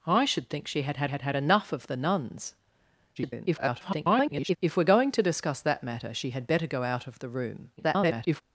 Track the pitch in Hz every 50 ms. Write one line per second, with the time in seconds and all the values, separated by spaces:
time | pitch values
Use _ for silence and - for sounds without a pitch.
0 | _ 160 180 220 277 269 - - 131 _ - 147 - - - 151 135 143 143 131
1 | 143 135 139 143 127 143 139 139 143 151 190 208 - - 156 127 - - 143 123
2 | 135 170 196 180 123 104 - - - - _ _ _ _ _ _ _ _ _ _
3 | _ _ _ - - - 117 117 110 190 160 - - 135 120 - - - 190 156
4 | - 170 208 254 277 302 - 139 - - 180 _ - 165 - 185 165 175 190 233
5 | 269 277 - - 202 180 165 - - 160 139 - - 156 143 - - 123 117 117
6 | - 110 113 - - 135 120 135 120 - 156 170 165 135 147 131 123 123 123 123
7 | - 135 117 - - 123 120 131 123 110 104 - - - _ - - 160 - 190
8 | 196 165 120 113 - 175 151 - _ _